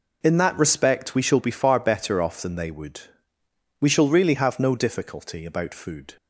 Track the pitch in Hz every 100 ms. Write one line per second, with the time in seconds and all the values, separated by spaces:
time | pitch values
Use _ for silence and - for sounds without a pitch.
0 | _ _ 160 170 185 185 151 - 135 127
1 | - 131 127 135 120 - 135 127 - 104
2 | - 95 82 - 92 87 82 76 76 -
3 | - _ _ _ _ _ _ _ 143 151
4 | 143 170 185 139 131 - 131 123 120 -
5 | - 78 - 82 82 87 85 - - 76
6 | 67 -